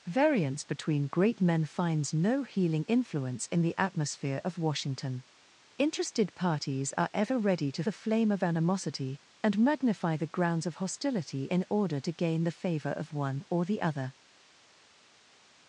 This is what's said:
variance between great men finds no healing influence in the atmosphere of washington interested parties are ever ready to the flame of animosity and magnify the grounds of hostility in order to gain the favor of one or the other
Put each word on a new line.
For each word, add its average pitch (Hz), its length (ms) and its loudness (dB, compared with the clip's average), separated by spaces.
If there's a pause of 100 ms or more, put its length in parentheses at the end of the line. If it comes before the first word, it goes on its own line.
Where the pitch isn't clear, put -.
variance 185 560 2
between 147 420 0
great 196 360 2
men 170 220 4
finds 156 480 0
no 208 300 2
healing 170 440 0
influence 143 640 -2
in 170 140 0
the 165 160 0
atmosphere 147 640 -2
of 180 140 -4
washington 143 680 -4 (540)
interested 294 560 0
parties 147 640 -2
are 170 160 0
ever 220 240 0
ready 185 340 0
to 160 140 -4
the 196 80 0
flame 220 400 0
of 190 100 0
animosity 165 760 0 (240)
and 208 140 2
magnify 226 580 2
the 160 100 -2
grounds 170 400 0
of 160 100 -4
hostility 190 720 -4
in 185 180 2
order 190 320 0
to 165 120 -4
gain 165 320 0
the 165 120 -2
favor 151 360 -2
of - 200 -6
one 139 380 -2
or 175 160 2
the 208 160 -2
other 139 320 -2 (1500)